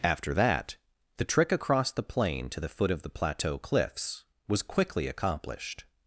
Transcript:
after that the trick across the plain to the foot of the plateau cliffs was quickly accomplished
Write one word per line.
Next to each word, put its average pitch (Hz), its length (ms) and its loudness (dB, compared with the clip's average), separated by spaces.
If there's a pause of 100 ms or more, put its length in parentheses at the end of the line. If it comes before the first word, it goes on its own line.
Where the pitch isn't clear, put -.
after 82 300 0
that 92 460 2 (400)
the 120 80 0
trick - 260 4
across 135 400 2
the 113 120 -4
plain 71 460 0
to - 120 -6
the 78 80 -4
foot 92 240 0
of 80 100 -2
the 78 80 -8
plateau 76 480 -2
cliffs - 680 -2 (200)
was 104 160 0
quickly 127 460 0
accomplished - 800 -6 (180)